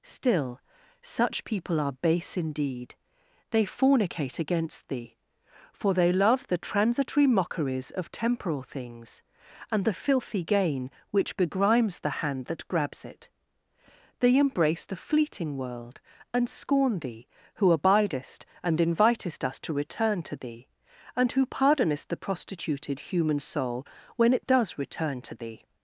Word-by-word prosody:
Still, 145 - 0 0.4
such - - -1
people 180 -7 -2
are 140 -2 0
base 165 +6 0
indeed; 145 -7 -3 0.6
they 220 -2 +4
fornicate 200 - +1
against 165 0 -2
thee, 120 -3 -7 0.6
for 200 -2 0
they 175 -1 +4
love 225 +9 +3
the 180 - +1
transitory 240 - +2
mockeries 155 - 0
of 185 -3 -6
temporal 205 - -2
things 120 -4 -11 0.5
and 210 -3 +1
the 225 - +3
filthy 240 -4 0
gain 160 -9 0 0.2
which 200 -1 +1
begrimes 200 +3 +2
the - - -2
hand 140 -5 -3
that 165 - -5
grabs 155 -5 -2
it; - - -12 0.9
they 250 +1 +6
embrace 175 - +2
the 190 -2 -7
fleeting 255 - 0
world 125 -2 -8 0.3
and 245 -1 +2
scorn 270 -7 +1
thee, 120 -7 -9 0.3
who 195 -4 +5
abidest 180 -3 +2 0.2
and 170 -1 +2
invitest 175 - +2
us 130 - -3
to 160 - -3
return 180 +7 -1
to - - -6
thee 120 0 -12 0.5
and 250 -1 +3
who 265 0 +3
pardonest 260 - +2
the 170 - -3
prostituted 155 -7 -4
human 155 -5 +1
soul 125 -2 -3 0.3
when 235 +1 +5
it 255 - -2
does 255 - +3
return 140 -1 -3
to - - -7
thee. 115 -2 -11
175 Hz, 140 wpm, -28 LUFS, 140-220 Hz, 0.9 s, they